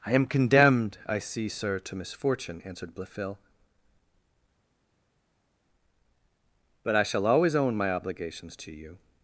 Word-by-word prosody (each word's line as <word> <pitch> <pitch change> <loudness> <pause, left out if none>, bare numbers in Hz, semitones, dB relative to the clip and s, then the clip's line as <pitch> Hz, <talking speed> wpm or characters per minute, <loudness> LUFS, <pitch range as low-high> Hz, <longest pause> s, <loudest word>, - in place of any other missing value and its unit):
"I 110 - -4
am 135 +1 +5
condemned, 130 -6 +5
I 105 -1 -3
see, 110 +2 -6
sir, 100 -2 -4
to 95 - -12
misfortune," 95 - -5
answered 90 -3 -13
Blifil; 100 +1 -10 3.4
"but 110 - -2
I 105 - +5
shall 100 0 -3
always 155 +7 +4
own 130 -6 +1
my 100 -2 -1
obligations 85 -2 -8
to - - -14
you." 80 +4 -18
100 Hz, 125 wpm, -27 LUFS, 90-125 Hz, 3.4 s, am